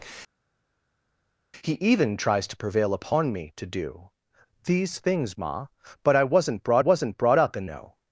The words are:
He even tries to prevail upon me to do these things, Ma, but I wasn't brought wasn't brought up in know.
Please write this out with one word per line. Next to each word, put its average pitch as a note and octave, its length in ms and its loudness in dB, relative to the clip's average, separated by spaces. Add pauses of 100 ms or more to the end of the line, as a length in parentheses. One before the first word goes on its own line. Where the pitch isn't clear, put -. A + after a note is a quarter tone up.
(1600)
He D#3+ 180 -2
even F3+ 360 2
tries G#2 320 0
to - 80 -14
prevail G#2 380 0
upon C#3+ 380 -2
me E2+ 240 -8
to G2+ 100 -10
do F2 440 -8 (540)
these F3+ 360 -2
things, D#3 380 -2
Ma, F2 280 -6 (380)
but C#3+ 120 4
I C#3 80 4
wasn't C#3 400 0
brought B2 200 4
wasn't C#3 400 2
brought B2 200 4
up D3+ 180 2
in F#2+ 120 -6
know. D2 300 -14 (160)